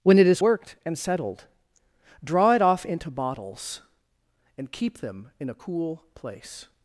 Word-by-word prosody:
When 195 +1 +9
it 195 - +10
is 180 +1 +4
worked 220 +2 +1
and 165 0 -4
settled, 160 - -5 0.8
draw 180 +9 +5
it 240 -3 +4
off 185 0 +4
into 165 -1 -6
bottles, 130 -8 -8 0.7
and 135 0 -11
keep 235 0 -5
them 100 +6 -12
in 135 -3 -7
a 115 - -13
cool 165 -2 -7
place. - - -14
165 Hz, 160 wpm, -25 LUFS, 135-185 Hz, 0.8 s, it